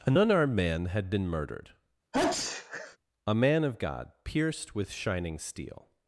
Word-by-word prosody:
An 130 - +5
unarmed 180 - +6
man 85 -3 +1
had 95 +1 -3
been 95 -2 0
murdered, 80 -5 -6 1.5
a 105 - +3
man 145 +7 +5
of 125 -6 -3
God 70 -9 -6
pierced 155 -4 -2
with 100 -1 -3
shining 85 -3 -3
steel. - - -10
105 Hz, 140 wpm, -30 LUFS, -, 1.5 s, unarmed